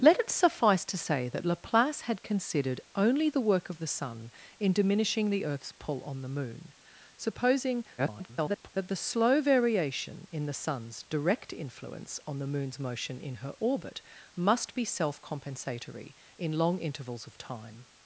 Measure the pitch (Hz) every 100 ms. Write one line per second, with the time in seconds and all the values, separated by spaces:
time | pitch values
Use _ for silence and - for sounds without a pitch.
0 | 277 370 453 - 349 - 220 190 - 175
1 | - 139 123 - 175 175 - 226 269 -
2 | - 208 - 208 - 156 131 127 - -
3 | 214 277 311 285 214 185 - 160 160 -
4 | 135 113 113 - - - 202 185 190 202
5 | 214 - 208 202 151 143 - - - 135
6 | - 135 131 139 127 113 135 - - -
7 | - - - - 247 262 262 247 - -
8 | - 107 - 127 156 202 - 190 185 190
9 | - 233 226 285 277 262 233 214 147 -
10 | - - - 160 147 143 - 131 113 -
11 | - 151 151 233 - - 131 - 123 -
12 | - - - 139 139 143 135 127 131 123
13 | - 131 147 120 135 - 226 269 - -
14 | - - - - 180 240 - - 226 -
15 | 151 143 - 143 143 135 - 120 - 120
16 | - - - - 165 156 165 185 160 139
17 | 123 120 - - - 120 110 110 131 -